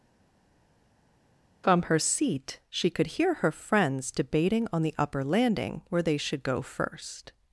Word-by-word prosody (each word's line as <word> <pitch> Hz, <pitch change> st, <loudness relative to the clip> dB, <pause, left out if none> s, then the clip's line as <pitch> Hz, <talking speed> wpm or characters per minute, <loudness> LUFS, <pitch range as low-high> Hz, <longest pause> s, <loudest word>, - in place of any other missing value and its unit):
From 180 Hz, -2 st, +6 dB
her 160 Hz, -1 st, +4 dB
seat 160 Hz, -, 0 dB
she 180 Hz, -, 0 dB
could 160 Hz, 0 st, -2 dB
hear 355 Hz, +3 st, +3 dB
her 165 Hz, -, +3 dB
friends 155 Hz, -7 st, 0 dB
debating 185 Hz, -, +1 dB
on 165 Hz, -1 st, 0 dB
the 155 Hz, -2 st, -1 dB
upper 140 Hz, -2 st, -1 dB
landing 200 Hz, -, +1 dB
where 175 Hz, -1 st, +1 dB
they 160 Hz, -3 st, +1 dB
should 145 Hz, -1 st, -4 dB
go 130 Hz, -3 st, -1 dB
first. -, -, -7 dB
165 Hz, 145 wpm, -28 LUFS, 145-195 Hz, -, From